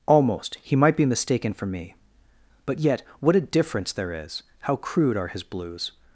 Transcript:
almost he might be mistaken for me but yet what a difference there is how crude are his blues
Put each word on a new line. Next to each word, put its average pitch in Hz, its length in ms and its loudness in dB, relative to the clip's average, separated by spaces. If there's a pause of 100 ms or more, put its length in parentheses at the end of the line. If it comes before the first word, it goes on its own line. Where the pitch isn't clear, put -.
almost 135 540 2
he - 140 -2
might 147 220 4
be 156 80 2
mistaken 120 480 -2
for - 120 -8
me 90 300 -8 (680)
but 139 140 -4
yet 143 240 0 (160)
what 160 160 4
a 196 60 6
difference 127 500 -2
there 90 220 -6
is 80 300 -10 (180)
how 143 140 -2
crude 131 420 0
are 90 100 -4
his 87 160 -10
blues 87 480 -10 (240)